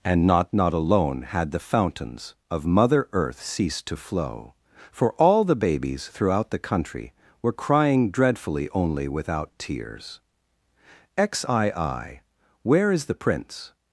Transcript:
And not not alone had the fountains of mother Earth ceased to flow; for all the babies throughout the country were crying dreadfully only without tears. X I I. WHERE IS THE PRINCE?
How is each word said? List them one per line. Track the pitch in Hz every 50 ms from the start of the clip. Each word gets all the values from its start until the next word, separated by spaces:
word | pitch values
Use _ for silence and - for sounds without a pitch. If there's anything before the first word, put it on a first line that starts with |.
| _
And | 90 90 87 82
not | 92 92 85 87 _
not | - 104 92 87 80
alone | 82 80 80 104 101 82 71 67 65
had | 62 - - 87 82 73
the | 71 82
fountains | - - - 117 98 85 - - - 58 60 - - - - _ _ _
of | 85 82 71
mother | 85 87 101 117 123 151 143 131 _ -
Earth | 95 80 64 62 - -
ceased | - - - 104 82 - - -
to | - 82
flow; | - - - 101 90 78 64 57 55 57 58 _ _ _ _ _ - - -
for | _ - 131 113 -
all | - 156 175 202 220 214
the | 180 156
babies | 113 107 90 78 67 65 67 67 69 -
throughout | - - - 107 95 95 101 110 _
the | -
country | 90 - - 107 90 76 - - 62 55 60 _ _ _ _ _ _ -
were | 120 117
crying | - - - 143 147 151 147 135 131 123 101
dreadfully | 90 127 131 127 120 - - 92 76 71 73 -
only | - 95 90 82 76 71 71
without | 69 69 78 76 - 82 78 76 _ _ _
tears. | - - 76 58 55 55 55 - - - - - _ _ _ _ _ _ _ _ _ _ _ _ _ - - _ _ _ _
X | - 202 208 - - - -
I | 123 113 107 104
I. | - 85 82 71 65 60 60 - - - _ _ _ _ _ _ _ _ _
WHERE | 107 143 175 208 208 190
IS | 160 -
THE | - 107
PRINCE? | _ - 120 90 65 - _ - - - - _ _ _ _